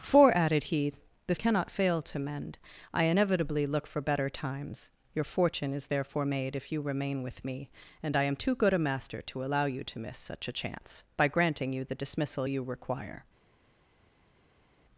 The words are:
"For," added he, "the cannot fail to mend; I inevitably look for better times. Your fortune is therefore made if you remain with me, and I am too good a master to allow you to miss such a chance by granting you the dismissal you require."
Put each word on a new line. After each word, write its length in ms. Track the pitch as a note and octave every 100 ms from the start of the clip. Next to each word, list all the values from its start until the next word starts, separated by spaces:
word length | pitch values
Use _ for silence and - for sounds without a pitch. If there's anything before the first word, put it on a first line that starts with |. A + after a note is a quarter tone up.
"For," 340 | - C#4 C#4
added 280 | F3+ D#3+ D3+
he, 300 | - D#3 C#3+ - - _ -
"the 80 |
cannot 380 | F3 A3+ G#3 E3+
fail 280 | - F#3+ E3
to 200 | - D3
mend; 360 | C#3 D3 D3+ - - - -
I 80 | F3
inevitably 640 | E3 F3 G3+ F#3 D3+ D3 C#3+
look 180 | D3
for 160 | - D3+
better 280 | C#3+ D3 C#3
times. 640 | - C3+ C#3 D3 - - _ _
Your 120 | D#3
fortune 480 | D3 - E3+ - C#3
is 140 | C#3 -
therefore 380 | C#3+ C3+ D3+
made 300 | C#3+ C#3 C3
if 160 | C#3 -
you 100 | D#3
remain 400 | C#3+ C#3 C#3 C#3
with 220 | B2+ -
me, 260 | C#3 C3 C#3 - - -
and 140 | D#3
I 80 | C#3+
am 140 | C#3 C#3+
too 180 | -
good 180 | B3+ G3+
a 60 | F#3
master 420 | D3 C3+ - A#2+
to 200 | - C3
allow 220 | C3 C#3+
you 180 | C#3+ B2+
to 160 | - A#2+
miss 200 | A2+ A2+
such 280 | - - -
a 60 |
chance 500 | - A2+ - - - _ -
by 100 | D3
granting 460 | E3+ E3+ D3 C3
you 100 | C3
the 140 | C3 C3+
dismissal 500 | C3+ - D3 -
you 160 | C3 C3+
require." 600 | B2+ B2 - C3 A2+ F#2+ - _ _ _ _ _ _ _ _ _ _ _ _ _ _ _ _